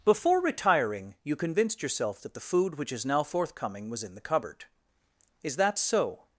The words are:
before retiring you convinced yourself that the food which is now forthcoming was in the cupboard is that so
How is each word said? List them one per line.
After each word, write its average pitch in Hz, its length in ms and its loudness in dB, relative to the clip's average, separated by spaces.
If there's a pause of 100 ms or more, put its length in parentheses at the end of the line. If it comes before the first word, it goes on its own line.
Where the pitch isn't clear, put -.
before 339 380 4
retiring 120 720 0 (100)
you 147 120 -2
convinced 170 460 0
yourself 117 400 -4
that - 120 -14
the 120 60 -12
food 180 380 0
which 143 140 -6
is 117 120 -6
now 139 180 2
forthcoming 110 680 -4
was 117 120 -6
in 92 120 -12
the 104 80 -16
cupboard 123 420 -2 (800)
is 143 140 -6
that 202 200 2
so 143 460 0 (140)